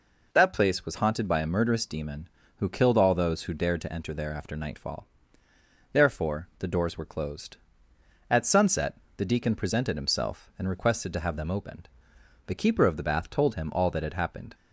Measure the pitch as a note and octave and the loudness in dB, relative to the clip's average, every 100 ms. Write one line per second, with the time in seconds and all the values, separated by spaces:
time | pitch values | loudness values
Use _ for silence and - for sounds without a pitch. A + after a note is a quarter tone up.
0 | _ _ _ - F#3 - G2 F2+ - - | _ _ _ 4 4 4 2 2 -6 0
1 | G#2+ A2 G2+ D#2+ D#2 F#2 A#2 A2+ - D#2 | 0 0 0 0 2 0 2 0 -2 -6
2 | D2+ D2 E2+ _ _ _ F#2+ - B2+ A2+ | -6 -8 -12 _ _ _ -4 2 4 6
3 | F#2+ F2 E2+ D#2+ - D#2+ F2 E2+ - E2 | 6 4 2 0 -6 -2 0 0 -4 -8
4 | D#2+ D2+ D2+ D2+ - D#2 D2+ - - D#2 | -8 -6 -6 -8 -8 -8 -6 -8 -10 -12
5 | - _ _ _ _ _ _ _ _ C#3+ | -16 _ _ _ _ _ _ _ _ 4
6 | C#3+ - D#2+ D2+ F2 _ F#2 F2 E2+ - | 4 2 -4 -4 -8 _ -2 0 -2 -4
7 | D#2 - D2 D2 - - _ _ _ _ | -8 -6 -6 -6 -14 -20 _ _ _ _
8 | _ _ _ A#2+ - G3 G#3 - C#2+ - | _ _ _ 0 4 4 4 2 -2 -6
9 | _ - F#2+ A#2+ A#2+ G#2+ F#2+ A2 B2+ D2 | _ -6 0 0 0 -2 0 0 -2 -4
10 | C#2 - G#1+ - - - F#2 F2+ A#2 A2+ | -4 -2 -2 -6 -18 -6 -4 0 0 0
11 | F#2+ E2+ E2+ D#2 D#2 G2 - - - - | -4 -4 -4 -4 -4 -4 -6 -16 -20 -20
12 | _ - - _ - F2+ G#3+ A3+ A2+ D#2 | _ -20 -20 _ -10 -2 0 4 2 2
13 | D2+ D#2 - - D3 F#2+ D#2 - F2+ D#2+ | -2 -2 -2 0 0 0 -4 0 0 0
14 | D2+ E2+ E2 - - - _ | -4 -4 -4 -6 -16 -20 _